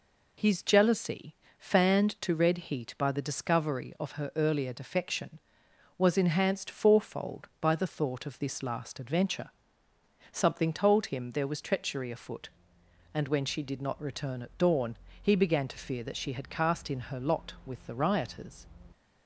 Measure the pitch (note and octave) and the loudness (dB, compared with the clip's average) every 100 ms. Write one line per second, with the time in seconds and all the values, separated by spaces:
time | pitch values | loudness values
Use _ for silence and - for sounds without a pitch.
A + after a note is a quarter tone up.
0 | _ _ _ - G#3+ F#3+ - G3+ A3 A3+ | _ _ _ 0 2 2 4 6 6 2
1 | - - - _ _ _ - F#3+ F#3 G3 | -2 -8 -12 _ _ _ 2 4 6 4
2 | G#3 - - D#3+ E3+ F3 - C3 A#2 - | 2 0 -2 2 2 2 -4 -6 -6 -2
3 | C#3 C3+ C#3 - - E3+ D3+ B2+ A#2+ - | -2 0 -4 -6 0 0 2 -6 -8 -8
4 | C#3+ - C#3+ D#3 D#3 D3+ B2+ B2 C3+ F#3 | -8 -6 -4 0 0 0 -4 -8 -4 -6
5 | F3+ - C#3 D#3 _ _ _ _ _ - | -4 -8 -8 -14 _ _ _ _ _ 2
6 | F3+ G3 F3 E3 F#3+ G3 - - G#3+ G#3+ | 4 4 2 4 2 0 -8 2 6 6
7 | - - - - - _ D#3+ D#3+ F#3 - | 4 -8 -8 -10 -16 _ 0 2 -2 -2
8 | C#3+ B2+ - - C3+ - B2+ A#2 A2+ - | -4 -2 -10 -6 -6 -4 -6 -6 -8 -12
9 | B2 E3 F#3+ - - _ _ _ _ _ | -2 0 0 -2 -10 _ _ _ _ _
10 | _ _ - - F3 - D#3+ D#3 G3+ G#3 | _ _ -16 0 0 2 -2 2 4 4
11 | - C3+ B2 D3 C#3 D3+ - F#3+ - C#3 | 2 -6 -4 -4 -4 -4 -4 -4 -2 -6
12 | B2 A#2 - A#2 - _ _ _ _ _ | -6 -8 -10 -12 -12 _ _ _ _ _
13 | - D#3 C3+ C#3+ C3+ - C3+ C3+ C#3 - | -6 -4 0 0 0 -6 -6 -6 -4 -4
14 | D3 - C#3+ B2+ B2 - F3+ D3+ A#2 A#2 | -8 -6 -6 -6 -10 0 2 2 -2 -8
15 | - - - G3+ F3+ D#3 C3+ - - B2 | -16 -4 2 4 4 2 -2 -8 -6 -6
16 | A#2 - - A#2+ C3 - D#3+ E3+ - C3 | -6 -8 -6 -6 -8 0 0 0 -4 -6
17 | A#2+ C3 C3+ D#3+ - - - B2+ - A#2+ | -6 -4 0 -2 -2 -16 -12 -12 -10 -2
18 | D#3+ G3 A#2+ - - - - - - - | 0 0 -2 -10 -16 -16 -20 -20 -20 -20
19 | _ _ | _ _